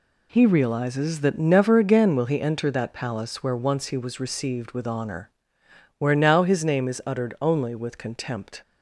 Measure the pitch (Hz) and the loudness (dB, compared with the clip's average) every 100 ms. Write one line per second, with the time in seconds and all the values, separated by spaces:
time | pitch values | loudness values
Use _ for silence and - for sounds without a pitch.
0 | _ _ _ 233 240 170 123 113 127 131 | _ _ _ 4 6 6 2 -2 -4 -4
1 | 151 160 143 - 160 185 208 226 196 226 | -4 0 -2 0 4 4 6 4 6 4
2 | 214 135 120 143 151 156 147 131 117 - | 4 2 0 -2 -2 -2 -2 -2 -4 -6
3 | 123 110 113 - 135 123 131 139 - 135 | -6 -6 -8 -6 -4 -2 -2 -2 -4 -6
4 | 123 - 131 - 139 123 117 123 120 113 | -6 -8 -8 -6 -6 -6 -6 -8 -6 -6
5 | 110 85 98 _ _ _ _ - _ _ | -6 -8 -12 _ _ _ _ -20 _ _
6 | 143 147 151 160 180 190 156 139 127 127 | 0 4 6 4 4 2 2 0 -2 -6
7 | - 127 120 - 156 160 120 117 117 - | -6 -6 -6 -2 -2 0 -2 -6 -10 -10
8 | 113 117 - 113 92 - _ _ | -12 -10 -8 -10 -10 -20 _ _